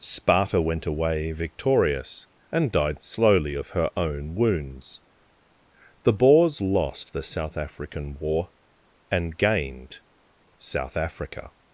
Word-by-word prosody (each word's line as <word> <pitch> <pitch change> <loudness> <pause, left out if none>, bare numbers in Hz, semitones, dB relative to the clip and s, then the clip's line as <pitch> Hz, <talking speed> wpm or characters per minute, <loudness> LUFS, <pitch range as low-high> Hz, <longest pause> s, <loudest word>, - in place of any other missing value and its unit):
Sparta - - +3
went 80 +1 -2
away 80 0 -1
victorious, 80 - 0 0.2
and - - +1
died 75 -1 0
slowly 95 -10 +3
of 70 - -6
her - - 0
own 75 -2 -3
wounds. 80 - -2 1.0
The 120 - +5
Boers 145 +4 +6
lost 95 0 -1
the - - -5
South 80 -1 -3
African 70 -1 -8
War 80 +3 -2 0.6
and 85 -2 -1
gained 70 - -1 0.6
South 65 - -5
Africa. - - -6
80 Hz, 110 wpm, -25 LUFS, 75-100 Hz, 1.0 s, Boers